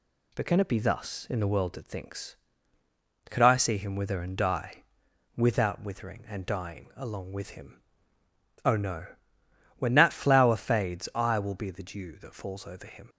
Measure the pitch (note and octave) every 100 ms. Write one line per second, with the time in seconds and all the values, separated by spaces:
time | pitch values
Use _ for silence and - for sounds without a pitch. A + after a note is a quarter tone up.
0 | _ _ _ - - F3 G3 A2+ A2+ -
1 | - - - A#2 G2+ G2+ F#2 - - F2
2 | - - - - _ _ _ _ _ _
3 | _ _ - - B2 B2+ - G#2 G2+ G2
4 | G2+ F#2+ F2+ F#2+ F#2+ F2+ - - _ _
5 | _ _ _ - A#2+ A2+ G#2+ - G2+ F#2+
6 | F#2 F2+ - G2+ F2 G2+ F2 E2+ - -
7 | C3 G#2 F#2 G2 G2 - C#2 - _ _
8 | _ _ _ _ _ _ C#3 A2 G2 E2
9 | E2+ - _ _ _ _ _ _ B2 C3
10 | D#3+ - C#3 C3+ B2 A2 - A2+ F#2 F2+
11 | - A2+ A#2 A2 G2+ G2 G2+ F#2 F#2 G#2
12 | F2+ D2 - - G2+ F#2+ G2 F#2 G2+ -
13 | -